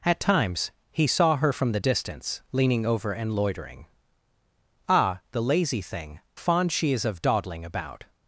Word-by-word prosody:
At 175 -1 +2
times, 120 - +1 0.2
he 155 -2 +2
saw 160 +2 +4
her 145 0 +2
from 130 -2 -1
the 105 - -1
distance, 130 +4 -2
leaning 125 -4 +2
over 110 -3 0
and 110 0 -4
loitering. 100 -2 -4 1.0
"Ah! 95 -1 +4
the 115 -2 -1
lazy 140 - +1
thing!" 80 -3 -10
fond 175 0 +1
she 155 -2 +1
is 120 -3 0
of 100 -7 -3
dawdling 85 0 -1
about!" 85 - -8
120 Hz, 160 wpm, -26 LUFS, 100-150 Hz, 1.0 s, saw